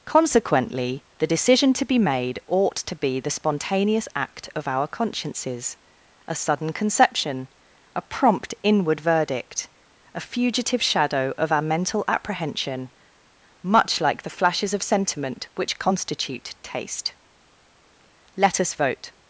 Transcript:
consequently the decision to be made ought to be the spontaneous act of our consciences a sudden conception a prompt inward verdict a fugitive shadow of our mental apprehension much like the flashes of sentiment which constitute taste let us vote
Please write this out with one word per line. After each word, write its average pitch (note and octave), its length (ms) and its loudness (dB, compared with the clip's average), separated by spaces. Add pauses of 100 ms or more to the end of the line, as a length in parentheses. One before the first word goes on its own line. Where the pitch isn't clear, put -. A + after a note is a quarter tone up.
consequently C#3 960 2 (160)
the D#3+ 80 0
decision B3+ 480 4
to C4 120 0
be B3+ 140 2
made B2+ 480 0
ought F#3+ 300 2
to - 180 -8
be C3 240 0
the C3 100 -4
spontaneous G3 880 0
act - 400 -6
of D#3 120 -4
our C#3 200 0
consciences - 880 -6 (520)
a - 80 -4
sudden D#3 360 -2
conception D3+ 800 2 (460)
a - 60 -2
prompt - 640 0
inward F#3 380 2
verdict D#3 680 0 (480)
a E3+ 60 -6
fugitive A#3+ 600 0
shadow C#3+ 560 2
of D#3 140 0
our D3+ 100 4
mental E3 460 -2
apprehension D3 840 -4 (720)
much - 380 2
like D3 220 0
the E3 80 -10
flashes F#3 420 0
of G3 100 -2
sentiment D3+ 720 -2
which - 240 -4
constitute - 840 -2
taste - 520 -8 (1200)
let F#3+ 240 4
us - 120 0
vote - 380 -2 (180)